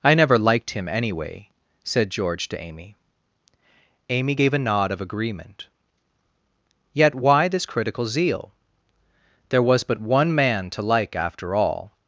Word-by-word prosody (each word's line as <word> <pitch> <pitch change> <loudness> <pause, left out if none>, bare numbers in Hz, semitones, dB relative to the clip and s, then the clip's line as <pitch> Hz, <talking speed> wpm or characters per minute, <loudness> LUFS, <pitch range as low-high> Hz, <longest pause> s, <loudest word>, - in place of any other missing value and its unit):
"I 140 +2 +8
never 150 -7 +6
liked 115 +1 +2
him, 95 -4 -7
anyway," 100 -3 -5 0.3
said 110 -5 0
George 85 -1 -3
to - - -8
Amy. 85 +5 -15 1.1
Amy 130 +3 0
gave 140 0 +2
a 145 - +2
nod 105 -6 0
of 100 - -6
agreement. 105 -1 -8 1.3
Yet 150 -2 +4
why 140 +6 +4
this 185 -1 -2
critical 115 -2 -4
zeal? 155 +11 -2 1.0
There 125 -2 +3
was 125 0 +4
but 115 -4 -4
one 135 +8 +2
man 115 -11 +1
to 105 - -7
like, 110 -2 0
after - - -5
all. 105 - -1
115 Hz, 145 wpm, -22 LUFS, 105-135 Hz, 1.3 s, I